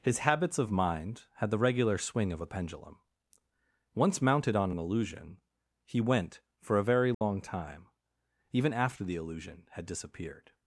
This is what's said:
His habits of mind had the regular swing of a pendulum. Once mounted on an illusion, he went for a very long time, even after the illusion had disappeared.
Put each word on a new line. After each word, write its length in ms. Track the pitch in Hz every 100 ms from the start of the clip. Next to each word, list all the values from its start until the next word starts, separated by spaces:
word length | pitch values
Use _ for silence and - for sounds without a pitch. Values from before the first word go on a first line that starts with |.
His 160 | - 123
habits 380 | 151 151 175 -
of 140 | 110
mind 540 | 95 90 82 87 117 -
had 160 | - 107
the 80 | 107
regular 400 | 123 123 117 98
swing 340 | - 117 98
of 80 | 82
a 60 | 82
pendulum. 540 | 95 85 76 - - _ _ _ _ _ _ _ _ _
Once 260 | - 175 185
mounted 360 | 131 143 135
on 160 | 104 95
an 100 | 85
illusion, 600 | 82 110 98 - 82 95 _ _ _ _
he 160 | _ 120
went 400 | 113 127 85 - _ _
for 180 | - 104
a 60 |
very 260 | 101 123 123
long 300 | 117 107 98
time, 480 | - 95 73 73 87 _ _ _ _ _ _
even 200 | 123 147
after 300 | 117 127 -
the 140 | 95 85
illusion 500 | 82 82 82 80 _
had 140 | - 85
disappeared. 680 | 87 - - 82 71 - _